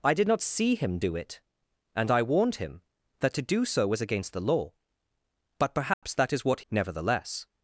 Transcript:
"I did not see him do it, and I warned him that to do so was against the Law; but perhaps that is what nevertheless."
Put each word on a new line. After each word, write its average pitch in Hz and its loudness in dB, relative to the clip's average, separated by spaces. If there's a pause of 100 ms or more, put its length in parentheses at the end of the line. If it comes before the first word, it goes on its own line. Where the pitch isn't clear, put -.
"I 143 4
did 196 2
not 220 2
see 233 0
him 92 -2
do 85 0
it, - -10 (540)
and 110 0
I 120 4
warned 180 2
him 76 -8 (380)
that 135 0
to 147 -2
do 214 0
so 110 2
was 110 0
against 101 -2
the 92 -6
Law; 107 0 (840)
but - 0
perhaps - -4
that 131 2
is 131 -2
what 131 0
nevertheless." 95 -2 (180)